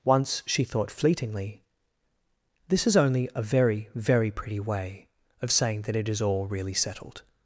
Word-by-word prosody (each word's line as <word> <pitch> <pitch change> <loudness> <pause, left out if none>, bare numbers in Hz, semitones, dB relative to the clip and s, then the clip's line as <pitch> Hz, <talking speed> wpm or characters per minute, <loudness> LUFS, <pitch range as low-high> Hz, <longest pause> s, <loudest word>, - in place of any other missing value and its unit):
Once 135 +1 +3
she 140 - +1
thought 110 -3 -3
fleetingly: 110 - -2 1.1
"This 190 +4 +2
is 215 -4 +6
only 130 -6 +3
a 115 - -2
very, 110 -2 +1
very 115 -1 +2
pretty 105 0 -7
way 100 -2 -6 0.3
of 125 -1 -2
saying 110 -4 +3
that 110 +1 -4
it 110 0 -2
is 110 +1 -2
all 100 -2 -1
really 95 -1 -6
settled. - - -3
110 Hz, 160 wpm, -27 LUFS, 105-130 Hz, 1.1 s, is